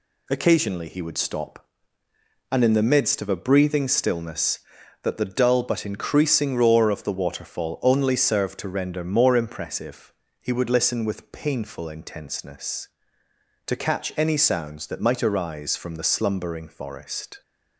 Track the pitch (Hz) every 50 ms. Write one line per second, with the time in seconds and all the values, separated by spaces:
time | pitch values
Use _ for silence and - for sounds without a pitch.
0 | _ _ _ _ _ _ 139 143 - 170 170 156 - 117 92 87 85 78 - 92
1 | 85 82 76 - - - - 78 78 - _ - _ _ _ _ _ _ _ _
2 | _ _ _ _ _ _ _ _ _ _ 131 131 120 113 110 107 107 120 143 147
3 | - - - - 104 98 98 90 - 127 135 143 147 147 147 143 139 127 - -
4 | - 107 90 85 85 82 80 - - - - - _ _ - - - - _ _
5 | - 113 110 - 107 95 95 - 123 123 127 127 120 - 107 - - 104 98 -
6 | - - - 147 156 151 - - 147 139 131 120 120 117 113 117 113 107 101 -
7 | - 107 95 92 92 87 - - 90 - - 90 82 80 82 - - 127 131 139
8 | 139 131 131 123 - - 113 101 98 95 - - - 95 90 98 92 92 85 92
9 | 87 90 98 113 123 131 127 120 117 107 - - 87 82 - - 80 76 73 -
10 | - _ _ _ _ _ _ _ _ 123 123 120 123 107 123 123 - - 127 120
11 | 110 107 101 - - _ - - - 151 139 123 107 - - - 85 80 78 80
12 | 82 - - 80 76 71 - - - 73 69 - - - - - - _ _ _
13 | _ _ _ _ _ _ _ _ _ _ _ _ _ - - - - 160 147 -
14 | - - - - 156 160 156 143 - - 104 85 78 76 76 73 - - 92 -
15 | 101 117 127 - 127 110 101 95 87 85 78 76 73 73 - - - 85 82 82
16 | 80 - - - 110 101 98 92 85 87 82 80 80 82 _ _ 71 69 69 65
17 | - - - - - _ - - _ _ _ _ _ _ _